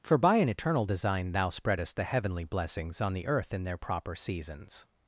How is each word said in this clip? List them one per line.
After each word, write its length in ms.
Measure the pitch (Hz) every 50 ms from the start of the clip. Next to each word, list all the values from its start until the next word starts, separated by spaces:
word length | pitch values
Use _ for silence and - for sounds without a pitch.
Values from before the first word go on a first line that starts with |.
For 160 | - - 160
by 200 | 131 123 180 214
an 120 | 233 180 123
eternal 380 | 101 - - 160 165 131 107
design 480 | 95 101 90 - 104 95 92 92 92 87
thou 160 | 98 95 87
spreadest 480 | - - - 110 98 85 85 - -
the 80 | - 98
heavenly 400 | - - 127 104 101 90 87 85
blessings 560 | 80 - 92 87 85 - - 80 82 85 -
on 140 | 110 98 95
the 120 | 92 85
earth 260 | - 147 131 101 - -
in 120 | 95 92
their 120 | 90 90
proper 380 | - - - 95 85 - - 82
seasons. 720 | - - - 95 85 76 82 78 71 71 - - - - _ _ _ _